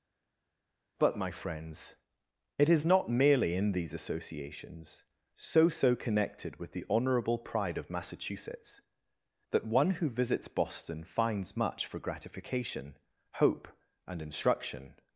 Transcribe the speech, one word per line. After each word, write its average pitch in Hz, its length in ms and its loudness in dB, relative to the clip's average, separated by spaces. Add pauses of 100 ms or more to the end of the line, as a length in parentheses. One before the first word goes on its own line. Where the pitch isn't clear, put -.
(1000)
But, 139 180 4
my 92 140 -2
friends, 80 680 -6 (600)
it 143 120 4
is 156 160 4
not 180 260 4
merely 123 440 4
in 98 180 2
these 85 200 -2
associations, 80 1120 -6 (300)
so 165 340 4
so 127 260 4
connected 104 640 -2
with 85 140 -8
the 87 160 -6
honorable 120 480 2
pride 98 400 -2
of 80 140 -6
Massachusetts, - 920 -4 (680)
that - 160 2
one 131 240 4
who 165 180 0
visits 117 400 0
Boston 82 560 -4
finds 110 500 0
much - 300 -2
for - 140 -8
gratification, 82 960 -6 (360)
hope, - 360 2 (380)
and 87 160 -6
instruction. 71 760 -2 (160)